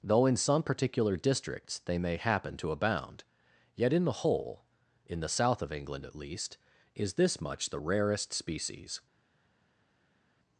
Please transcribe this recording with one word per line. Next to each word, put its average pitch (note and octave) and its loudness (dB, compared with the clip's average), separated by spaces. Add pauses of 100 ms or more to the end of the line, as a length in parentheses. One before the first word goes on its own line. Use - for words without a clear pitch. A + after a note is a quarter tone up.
Though A2 6
in C3 6
some C#3+ 2
particular A#2+ 2
districts - -2
they F2 -2
may F2 0
happen G2 0
to E2 -4
abound, D#2 -2 (520)
yet B2 2
in F3 2
the C3 -2
whole, A#2 0 (420)
in E2+ -6
the D#2+ -2
south A#2+ 2
of D2+ -4
England C#2+ -8
at B1 -16
least, D2 -10 (380)
is G2+ -2
this F3 2
much C#2+ -6
the D2 -4
rarest G2+ 0
species. - -8 (1600)